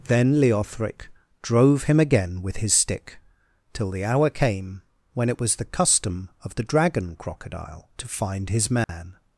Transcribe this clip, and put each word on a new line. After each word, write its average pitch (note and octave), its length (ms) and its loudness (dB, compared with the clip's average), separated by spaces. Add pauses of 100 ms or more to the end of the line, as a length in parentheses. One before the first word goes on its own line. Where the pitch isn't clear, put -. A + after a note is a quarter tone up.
Then B2 360 4
Leothric A2 680 0 (340)
drove C3 420 4
him D3+ 160 4
again G2 420 2
with F#2+ 160 -6
his G#2 160 0
stick - 460 -2 (540)
till G2 180 -2
the F#2+ 140 -4
hour C#3 240 2
came F#2+ 520 -2 (320)
when B2 160 0
it A#2+ 100 -4
was A#2 180 0
the A2+ 80 -6
custom F#2 640 0 (140)
of - 120 -12
the A#2 80 -2
dragon A2 520 0
crocodile D#2+ 800 -12
to B2 100 -14
find G2 420 -4
his G#2+ 220 0
man. F2+ 480 -4 (180)